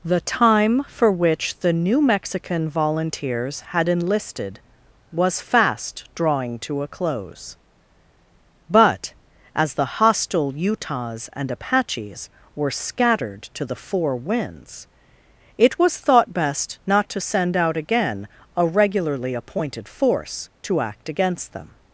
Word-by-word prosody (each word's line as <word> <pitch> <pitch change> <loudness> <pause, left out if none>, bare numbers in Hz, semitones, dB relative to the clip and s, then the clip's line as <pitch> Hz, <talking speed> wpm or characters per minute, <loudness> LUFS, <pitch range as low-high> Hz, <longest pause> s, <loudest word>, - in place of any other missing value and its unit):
The 175 0 +1
time 225 +4 +4
for 230 -5 +3
which 170 -4 0
the 175 - +2
New 180 - +2
Mexican 185 - 0
volunteers 155 -4 -2
had 170 -1 -1
enlisted, 175 - -2 0.5
was 180 +2 +1
fast 235 -4 +1
drawing 135 -7 -1
to 145 +3 -5
a 145 - -4
close; 125 - -6 1.1
but, - - +5 0.4
as 155 -3 +1
the 140 +7 -2
hostile 180 -10 +3
Utahs 125 - -4
and 135 -2 -5
Apaches 125 - -2 0.2
were 145 -2 -1
scattered 220 - 0
to - - -5
the 125 -2 -6
four 160 -7 -2
winds, 200 - -5 0.7
it 240 +4 +5
was 350 -1 +3
thought 250 -5 +5
best 150 -4 -2
not 205 +1 +3
to 200 - -5
send 180 -2 0
out 165 -2 +2
again 155 - -1 0.3
a 175 - +4
regularly 165 - +1
appointed 125 +2 -6
force - - -1
to - - 0
act 105 +7 -7
against 180 +2 -2
them. - - -14
165 Hz, 125 wpm, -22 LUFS, 140-205 Hz, 1.1 s, but